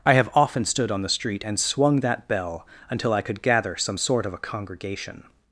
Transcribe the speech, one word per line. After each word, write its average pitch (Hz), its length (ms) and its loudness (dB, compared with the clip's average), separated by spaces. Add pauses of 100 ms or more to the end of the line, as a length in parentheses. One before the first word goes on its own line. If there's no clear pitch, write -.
I 139 100 6
have 127 200 4
often 143 320 4
stood 117 240 0
on 98 140 -2
the 95 60 -4
street 101 340 -4
and 104 160 -4
swung 143 400 2
that 120 260 -2
bell 87 400 -4 (220)
until 117 240 -2
I 104 80 2
could 101 220 -6
gather 107 340 2
some 98 220 -4
sort 113 300 0
of 92 80 -6
a 87 40 -12
congregation. 98 880 -10 (280)